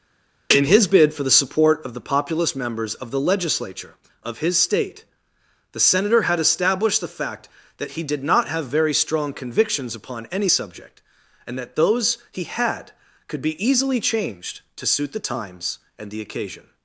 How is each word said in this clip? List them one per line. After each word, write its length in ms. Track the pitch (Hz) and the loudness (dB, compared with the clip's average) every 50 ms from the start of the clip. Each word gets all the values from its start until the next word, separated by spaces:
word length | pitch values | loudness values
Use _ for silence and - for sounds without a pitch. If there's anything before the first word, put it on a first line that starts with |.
| _ _ _ _ _ _ _ _ _ _ 139 | _ _ _ _ _ _ _ _ _ _ 2
In 120 | 143 143 | 2 6
his 200 | 135 185 240 208 | 6 6 4 6
bid 300 | 175 196 180 156 147 151 | 6 6 6 6 6 4
for 80 | - | -2
the 80 | 139 131 | 0 4
support 560 | - - - - - 156 156 156 156 156 - | 4 4 2 2 2 4 4 4 4 2 -2
of 80 | 131 117 | -10 -10
the 60 | 120 | -10
Populist 560 | - - 139 143 143 - 165 160 170 - - | -4 0 0 0 2 0 -2 -2 -2 -2 -2
members 380 | 135 127 120 117 110 113 107 - | -4 -4 -4 -2 -2 -4 -4 -6
of 180 | - 131 117 | -10 -8 -4
the 80 | 127 135 | -4 0
Legislature 720 | 139 165 196 190 175 156 - - 120 98 95 - - 82 - _ _ _ _ _ _ | 2 2 2 2 0 -4 -2 -4 -4 -8 -8 -12 -14 -16 -18 _ _ _ _ _ _
of 160 | 117 113 - | -10 -6 -2
his 180 | 151 175 180 - | -2 0 2 0
State 460 | - - 208 180 135 95 - - - _ _ _ _ _ _ _ _ _ _ _ _ _ | 0 2 2 0 0 -2 -6 -16 -20 _ _ _ _ _ _ _ _ _ _ _ _ _
the 80 | _ 117 | _ 0
Senator 440 | - - 175 185 202 208 226 233 | 2 2 2 2 2 4 4 4
had 180 | 170 147 175 160 | 4 2 0 2
established 600 | 156 - - - 180 185 190 180 214 214 - - | 2 0 0 2 2 0 2 2 0 0 0 0
the 140 | 185 - - | -4 -6 -6
fact 340 | - 147 123 107 - - - _ - _ _ _ _ | -6 -6 -6 -6 -10 -16 -20 _ -20 _ _ _ _
that 140 | 143 139 | -8 -6
he 100 | - 165 | -4 -6
did 220 | 165 135 147 143 131 | -2 -2 -2 -2 2
not 240 | 151 175 233 226 - | 2 2 2 2 0
have 180 | 151 165 147 | -4 -4 -4
very 260 | 120 127 156 160 156 | 0 0 2 2 2
strong 400 | 143 - - - 160 156 151 143 | 2 0 0 0 0 -2 -2 -2
convictions 600 | 131 - 131 123 117 190 226 - - - 131 120 101 | -6 -6 -8 -2 2 2 2 2 0 -4 -4 -6 -8
upon 320 | 113 - - 123 117 113 - | -10 -10 -10 -10 -10 -10 -6
any 160 | - 196 208 | -4 -2 2
subject, 560 | 190 - - 110 92 82 - - - _ _ _ _ _ _ _ _ _ _ _ | 2 2 0 0 -6 -10 -16 -18 -18 _ _ _ _ _ _ _ _ _ _ _
and 120 | - 123 | -8 -8
that 180 | 131 123 - _ | -8 -8 -4 _
those 420 | 156 160 190 226 247 214 - - - - _ | 2 4 4 4 2 2 -2 -2 -4 -10 _
he 120 | - 185 175 | -8 -8 -8
had 480 | - - - 240 214 123 95 - - _ _ _ _ _ _ _ | -6 -2 -2 -2 -2 -2 -4 -10 -18 _ _ _ _ _ _ _
could 160 | - - 135 | -8 -8 -2
be 240 | 131 160 156 - 196 | -2 -4 -2 0 0
easily 340 | 247 277 233 269 269 262 233 | 2 2 2 2 0 0 0
changed 600 | - - - 220 196 127 98 87 90 - - - _ _ _ | 0 0 0 0 -2 -4 -6 -8 -12 -14 -14 -14 _ _ _
to 100 | - - | -6 -2
suit 280 | - - - 147 139 - | -2 0 0 -2 -2 -4
the 120 | 147 - | -6 -4
times 540 | - - 123 107 95 90 90 - - - - _ _ _ | -4 -4 -4 -4 -8 -10 -10 -10 -10 -10 -10 _ _ _
and 140 | - 107 101 | -12 -10 -8
the 100 | 107 107 | -6 -8
occasion. 440 | 107 - - 123 107 95 - 85 - _ _ _ | -8 -6 -6 -6 -6 -6 -8 -14 -18 _ _ _